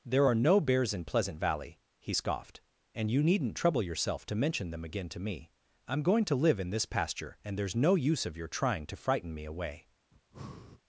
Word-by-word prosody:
"There 135 +2 +4
are 130 -4 +5
no 160 - +6
bears 130 -5 +2
in 90 -4 -5
Pleasant 80 -1 -1
Valley," - - -2 0.2
he - - -7
scoffed. - - -2 0.3
"And 110 -1 -2
you 135 +6 +3
needn't 180 +5 +2
trouble 165 -8 +3
yourself 85 -5 -2
to 105 - -4
mention 115 - 0
them 80 0 -8
again 85 +2 -6
to 80 - -9
me. 95 -5 -7 0.4
I'm 145 +4 -1
going 210 +7 +4
to 150 - +1
live 150 -4 +4
in 90 -2 -4
this 110 +3 0
pasture - - -4
and 100 -2 -6
there's 100 -2 -3
no 155 +11 +5
use 150 - +1
of 85 -2 -8
your 80 0 -8
trying 110 - -1
to - - -9
frighten 85 -2 -1
me 75 0 -9
away." 80 -1 -8
110 Hz, 210 wpm, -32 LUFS, 85-145 Hz, 0.4 s, no